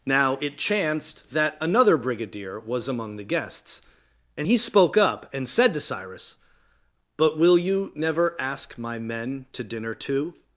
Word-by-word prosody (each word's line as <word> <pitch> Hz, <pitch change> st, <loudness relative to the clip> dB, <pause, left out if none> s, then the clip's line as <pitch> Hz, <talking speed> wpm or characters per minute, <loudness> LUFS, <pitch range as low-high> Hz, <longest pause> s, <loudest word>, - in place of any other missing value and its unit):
Now 135 Hz, 0 st, +3 dB
it 145 Hz, -1 st, -4 dB
chanced 155 Hz, -9 st, 0 dB
that 155 Hz, 0 st, +1 dB
another 205 Hz, +6 st, +5 dB
brigadier 110 Hz, -, -6 dB
was 120 Hz, +3 st, -2 dB
among 115 Hz, -5 st, -6 dB
the 105 Hz, -, -10 dB
guests, 100 Hz, -, -3 dB, 0.5 s
and 150 Hz, -, -4 dB
he 235 Hz, +7 st, +4 dB
spoke 210 Hz, -5 st, +5 dB
up 205 Hz, -8 st, +2 dB
and 130 Hz, -2 st, -2 dB
said 240 Hz, -, +6 dB
to 150 Hz, -, -3 dB
Cyrus: 95 Hz, -6 st, -3 dB, 0.8 s
"But 155 Hz, 0 st, +3 dB
will 175 Hz, +2 st, +6 dB
you 195 Hz, +2 st, -2 dB
never 165 Hz, +2 st, 0 dB
ask 135 Hz, -1 st, -4 dB
my 115 Hz, 0 st, -6 dB
men 115 Hz, +4 st, -7 dB
to 125 Hz, -, -6 dB
dinner 115 Hz, +1 st, -7 dB
too? 140 Hz, +8 st, -3 dB
140 Hz, 160 wpm, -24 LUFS, 115-170 Hz, 0.8 s, said